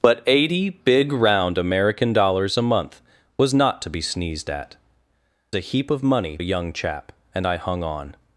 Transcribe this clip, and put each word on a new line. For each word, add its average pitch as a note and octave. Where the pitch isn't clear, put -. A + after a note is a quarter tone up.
But A#2
eighty D#3
big C#3
round G2
American G2
dollars G2
a A#2+
month A2
was C3+
not C#3
to F2+
be E2
sneezed E2
at C#2+
a F#2+
heap C3+
of C3+
money A2
a E2+
young F2
chap D2+
and F#2
I F2
hung F2+
on. D2